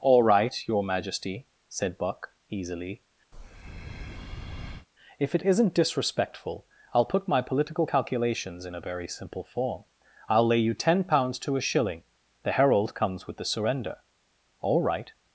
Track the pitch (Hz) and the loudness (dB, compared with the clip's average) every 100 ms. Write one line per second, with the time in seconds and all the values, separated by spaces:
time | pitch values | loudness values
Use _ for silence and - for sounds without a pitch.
0 | 135 127 113 101 117 - - 104 98 92 | 8 6 8 6 4 -2 -2 0 0 -2
1 | 95 - 98 101 - _ _ - 95 92 | -2 -6 -6 -8 -12 _ _ -4 -4 -2
2 | 92 - - _ _ 101 87 87 90 101 | -4 -4 -14 _ _ -8 -6 -6 -8 -10
3 | _ _ _ - - - - - - - | _ _ _ -20 -18 -18 -16 -14 -12 -12
4 | - - - - - - - - - _ | -12 -12 -12 -12 -10 -10 -10 -12 -16 _
5 | - - 139 170 185 185 220 - 160 - | -20 -4 -2 0 2 4 4 4 2 0
6 | - - 101 - - 117 _ _ - 120 | -2 -2 -4 -4 -8 -8 _ _ 0 2
7 | 117 190 185 135 123 131 147 160 160 135 | 2 0 2 0 0 -2 0 -2 0 0
8 | - 123 120 113 92 87 90 87 90 90 | 0 0 0 -2 -6 -10 -10 -8 -6 -6
9 | 87 - 90 92 - - 127 - - _ | -8 -10 -10 -10 -8 -4 -4 -4 -12 _
10 | _ - - 110 117 117 113 110 - 185 | _ -20 2 4 6 4 2 2 2 2
11 | 185 147 127 123 - 135 - 151 104 82 | 2 2 2 -4 -2 -2 0 0 0 -4
12 | _ _ _ _ 104 95 139 107 110 - | _ _ _ _ -4 2 4 4 2 0
13 | 101 92 - - 92 113 107 139 95 - | -2 -2 -8 -8 -6 -2 0 0 -6 -10
14 | _ _ _ _ _ _ 98 147 123 85 | _ _ _ _ _ _ 0 2 2 -2
15 | - _ _ | -6 _ _